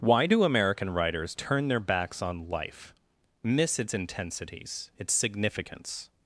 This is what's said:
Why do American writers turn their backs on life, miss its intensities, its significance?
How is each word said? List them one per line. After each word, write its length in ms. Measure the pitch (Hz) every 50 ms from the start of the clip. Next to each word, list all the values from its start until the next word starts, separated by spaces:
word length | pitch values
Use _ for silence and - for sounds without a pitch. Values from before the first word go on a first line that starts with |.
Why 240 | - 113 117 117 147
do 180 | 175 220 226 202
American 460 | 165 131 113 101 98 101 - 101 95
writers 460 | 87 87 85 82 80 80 80 82 -
turn 320 | - - - 139 139 143
their 120 | 139 127 113
backs 440 | 101 90 95 90 90 - - - 101
on 260 | 90 87 85 82 85
life, 460 | 87 80 - - - - - - - _ _ _ _ _ _ _ _ _ -
miss 340 | 113 127 143 165 160 -
its 160 | - 120 - -
intensities, 960 | 101 90 - - - 90 82 - - 101 - - - - - - - - - _
its 160 | - 101 - -
significance? 960 | - - 110 101 104 104 104 - - 90 - - - - - - - - - _ _ _